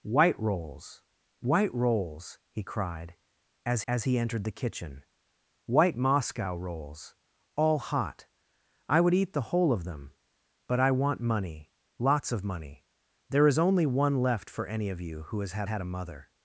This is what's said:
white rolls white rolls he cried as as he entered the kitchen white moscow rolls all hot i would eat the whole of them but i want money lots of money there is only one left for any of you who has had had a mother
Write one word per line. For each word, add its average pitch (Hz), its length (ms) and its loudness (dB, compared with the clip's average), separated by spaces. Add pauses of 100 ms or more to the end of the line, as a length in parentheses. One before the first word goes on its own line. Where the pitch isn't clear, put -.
white 143 360 2
rolls 82 640 -4 (380)
white 170 340 2
rolls 104 640 -2 (100)
he 107 140 -6
cried 85 500 -6 (540)
as 123 220 0
as 123 160 -2
he 123 160 2
entered 113 240 -2
the 104 100 -2
kitchen 78 480 -6 (640)
white 147 300 4
moscow 127 580 0
rolls 80 640 -8 (400)
all 156 240 2
hot 113 480 -4 (600)
i 156 120 4
would 175 140 6
eat 190 180 2
the 135 180 -2
whole 175 220 4
of 98 100 2
them 73 300 -8 (560)
but 123 100 0
i 131 140 4
want 135 280 0
money 98 520 -2 (260)
lots 139 320 0
of 101 140 -2
money 80 420 -8 (420)
there 143 180 6
is 135 100 4
only 175 300 4
one 139 340 2
left 123 280 0
for - 180 -6
any 107 220 -2
of 90 100 -4
you 80 240 -6
who 104 160 -4
has 98 140 -4
had 101 160 -4
had 104 160 -4
a 90 100 -6
mother 82 400 -8 (140)